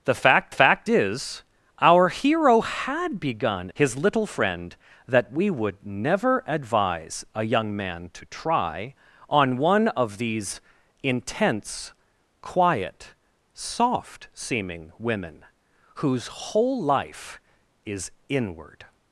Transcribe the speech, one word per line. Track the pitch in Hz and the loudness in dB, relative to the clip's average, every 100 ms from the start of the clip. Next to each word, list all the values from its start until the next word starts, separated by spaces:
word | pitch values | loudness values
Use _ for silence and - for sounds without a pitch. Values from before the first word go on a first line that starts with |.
The | - | 0
fact | 123 131 160 - | 4 4 4 2
fact | - 139 190 - | 4 4 4 2
is, | 226 101 120 - - _ _ _ - | 2 2 -2 -8 -12 _ _ _ 2
our | 147 175 180 | 6 6 6
hero | - 277 330 294 226 | 2 0 4 6 4
had | - - - 302 359 220 | 2 -6 -6 -4 -4 -4
begun | 143 107 120 95 90 | -6 -2 -2 -2 -6
his | - 147 | 0 0
little | 123 190 226 214 | 2 0 0 -4
friend | - 104 87 87 - _ - - | 0 -2 -2 -8 -14 _ -20 2
that | 123 107 | 2 2
we | 139 208 | -2 0
would | 147 104 95 | 0 -2 -4
never | 101 98 127 196 254 262 | -10 -4 0 0 2 -2
advise | - 156 113 110 95 85 80 - - | -2 -6 0 2 2 -2 -6 -14 -10
a | 110 | -6
young | 110 117 107 | 0 0 0
man | 101 95 85 87 | -4 -6 -8 -12
to | - - | -16 -18
try | - 160 160 85 80 117 _ _ _ - | -8 -2 0 -2 -6 -10 _ _ _ 0
on | 147 131 127 | 4 4 2
one | 156 208 226 | 2 4 2
of | 127 117 98 | 0 -2 -2
these | 117 110 95 - _ _ _ _ | -4 -4 -6 -10 _ _ _ _
intense, | 139 127 - - 208 107 - - - _ _ _ _ _ | -2 -2 -4 0 0 0 -6 -14 -14 _ _ _ _ _
quiet, | - 180 180 131 90 _ - _ _ _ _ | -4 2 2 2 -4 _ -20 _ _ _ _
soft | - - - 240 226 - - - | -14 -10 0 0 0 -6 -20 -20
seeming | - - 120 95 85 80 - | -16 -6 -4 -4 -10 -14 -8
women, | 117 110 85 76 - _ _ _ _ | -4 -4 -6 -14 -20 _ _ _ _
whose | - 147 127 - | -4 -2 -2 -4
whole | - - 214 247 262 | -14 -4 0 0 0
life | 143 131 78 - - - _ _ _ _ | 0 0 -2 -12 -16 -18 _ _ _ _
is | - 101 - - _ | -10 -8 -10 -16 _
inward. | 139 107 82 76 - - _ _ | -4 -4 -8 -18 -20 -20 _ _